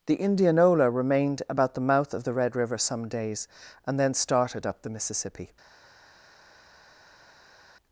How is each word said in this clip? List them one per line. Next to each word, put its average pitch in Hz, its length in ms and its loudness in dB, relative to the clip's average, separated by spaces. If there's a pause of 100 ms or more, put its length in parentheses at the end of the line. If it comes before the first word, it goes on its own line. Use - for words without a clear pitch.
The 151 80 2
Indianola 175 720 4
remained 139 580 0
about 131 280 0
the 135 60 -4
mouth 139 320 2
of 117 100 -6
the 123 100 -4
Red 123 220 -2
River 120 220 -2
some 117 300 -4
days, 110 400 -6 (380)
and 135 140 -2
then 135 140 2
started 123 520 0
up - 180 -6
the - 80 -10
Mississippi. 107 640 -8 (2500)